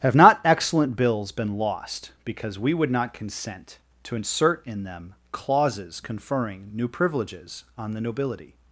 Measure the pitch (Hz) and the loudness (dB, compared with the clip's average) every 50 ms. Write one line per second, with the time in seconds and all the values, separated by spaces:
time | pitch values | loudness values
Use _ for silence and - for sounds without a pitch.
0 | - 131 120 147 175 214 - - - 165 160 - - - 170 160 151 135 117 101 | 2 6 8 10 10 10 10 8 4 4 4 4 2 0 2 2 2 2 0 2
1 | 127 120 113 104 104 101 - - 113 104 101 104 107 107 95 - - - - - | 2 2 2 0 -4 -6 -6 -4 -4 -4 -2 -2 -2 -2 -2 -4 -8 -12 -12 -12
2 | - - - _ _ 117 110 - - 110 95 98 110 139 170 165 156 127 127 123 | -12 -16 -20 _ _ -10 -8 -6 -8 -8 -6 0 0 0 2 2 2 2 2 0
3 | 120 120 - - 117 101 - - - 113 95 95 - - - _ _ _ _ _ | -2 -2 -6 -10 -10 -10 -8 -8 -8 -10 -10 -12 -16 -20 -20 _ _ _ _ _
4 | _ - 117 117 101 - - - 156 165 170 - - - 110 101 98 92 90 85 | _ -8 -6 -6 -4 -4 0 2 2 2 2 0 -8 -10 -8 -8 -8 -8 -10 -12
5 | 85 90 95 _ _ _ - - - - 135 139 147 143 107 101 95 82 - - | -14 -16 -18 _ _ _ -12 -10 -2 0 2 2 2 2 0 -4 -10 -12 -14 -14
6 | - - 113 104 - - 139 131 120 107 95 92 98 104 104 110 120 120 - - | -10 -10 -10 -10 -6 -4 -2 -2 -2 -4 -8 -12 -14 -10 -4 -4 -4 -4 0 0
7 | 175 180 156 131 107 98 95 85 87 95 - - - _ _ - 110 107 110 110 | 0 0 0 -2 -4 -4 -8 -16 -16 -16 -18 -18 -18 _ _ -10 -8 -8 -6 -4
8 | 110 117 110 123 139 135 110 90 76 62 _ _ _ _ | -6 -4 -4 -4 -4 -4 -6 -8 -12 -20 _ _ _ _